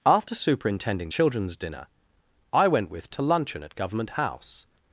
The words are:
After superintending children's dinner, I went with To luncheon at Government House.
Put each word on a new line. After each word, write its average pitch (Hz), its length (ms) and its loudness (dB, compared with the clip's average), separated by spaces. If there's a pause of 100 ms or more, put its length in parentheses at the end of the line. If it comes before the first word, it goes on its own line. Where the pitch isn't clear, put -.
After 196 280 6
superintending 101 800 -2
children's 113 440 0
dinner, 73 300 -10 (640)
I 185 160 6
went 110 200 2
with 85 220 -12
To - 140 -6
luncheon 143 420 0
at - 100 -18
Government 107 360 -4
House. - 560 -8 (260)